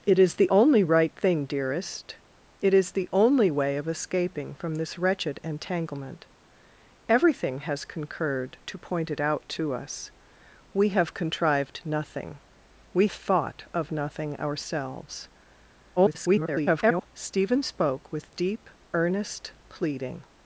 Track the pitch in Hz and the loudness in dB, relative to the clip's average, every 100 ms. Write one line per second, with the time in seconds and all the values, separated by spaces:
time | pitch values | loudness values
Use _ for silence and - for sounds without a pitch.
0 | - 185 185 - 202 190 269 240 165 160 | 4 6 6 4 4 6 6 6 6 4
1 | 160 - 190 165 139 139 135 147 - - | 4 2 0 2 0 -2 -2 -4 -6 -14
2 | - - _ _ _ _ 196 190 185 196 | -16 -20 _ _ _ _ 4 4 2 -4
3 | 180 190 226 277 196 143 139 139 151 165 | -2 2 4 6 4 2 0 -2 -4 -6
4 | - 185 180 165 135 139 170 156 160 - | -2 -2 -2 -4 -8 -8 -6 -4 -6 -2
5 | 185 190 160 - 165 151 - 175 160 139 | 0 0 -4 -6 -8 -8 -4 -4 -4 -8
6 | 135 - - _ _ _ _ _ _ _ | -10 -14 -20 _ _ _ _ _ _ _
7 | - 233 339 - 156 131 160 143 - 165 | 0 4 4 2 -4 -4 -4 -6 -6 -10
8 | 143 - 156 135 127 - - 175 - 175 | -8 -4 -4 -2 -6 -10 -16 -16 -6 -4
9 | 160 151 147 151 - - 156 123 139 - | -4 -2 -2 -2 -4 -6 -4 -4 -8 -14
10 | - _ _ _ - - _ 196 208 190 | -14 _ _ _ -20 -20 _ 0 2 2
11 | 170 - 160 - 160 143 143 - 160 151 | 0 -2 -4 0 2 2 -2 -8 -4 -4
12 | 151 - 160 147 _ _ _ - - 180 | -4 -10 -10 -14 _ _ _ -20 -4 2
13 | 208 - - 185 127 - - 170 156 151 | 2 0 0 0 0 -10 -6 -6 -4 -4
14 | 147 - 151 147 151 143 - 160 131 131 | -4 -6 -8 -4 -4 -6 -6 -6 -6 -10
15 | - - - _ _ _ _ _ _ - | -14 -16 -18 _ _ _ _ _ _ 2
16 | 202 - 175 196 156 - 151 156 220 175 | 2 2 2 2 2 0 2 2 2 2
17 | - - - 190 196 254 269 - 156 131 | -4 -14 -4 -2 0 0 -2 -2 -2 -2
18 | - 151 - - 180 220 - - _ 170 | -6 -10 -10 -6 -4 -4 -12 -20 _ 0
19 | 170 190 208 - - - - - 165 135 | 0 0 -4 -10 -16 -20 -20 -6 -4 -4
20 | 127 123 - _ | -8 -10 -16 _